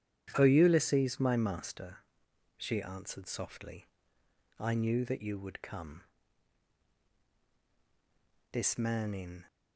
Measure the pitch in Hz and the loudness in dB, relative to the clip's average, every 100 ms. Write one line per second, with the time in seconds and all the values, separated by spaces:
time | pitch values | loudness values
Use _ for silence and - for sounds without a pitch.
0 | _ _ - - 135 143 175 165 - 139 | _ _ -6 6 8 8 8 6 4 2
1 | 131 - 131 120 107 85 - - 92 95 | 2 0 0 2 0 -2 -8 -12 -12 -14
2 | _ _ _ _ _ _ - 110 - 95 | _ _ _ _ _ _ -4 -4 -4 -10
3 | 95 - 92 - 92 - - 85 - _ | -10 -12 -10 -8 -8 -10 -14 -14 -18 _
4 | _ _ _ _ _ - 113 117 113 117 | _ _ _ _ _ -6 -2 0 2 0
5 | 123 131 104 101 98 - - 95 80 78 | 0 -2 -2 -4 -6 -10 -10 -8 -10 -14
6 | - _ _ _ _ _ _ _ _ _ | -20 _ _ _ _ _ _ _ _ _
7 | _ _ _ _ _ _ _ _ _ _ | _ _ _ _ _ _ _ _ _ _
8 | _ _ _ _ _ 127 - - 117 113 | _ _ _ _ _ -2 -2 0 0 0
9 | 107 98 90 87 - _ _ | -2 -4 -6 -12 -16 _ _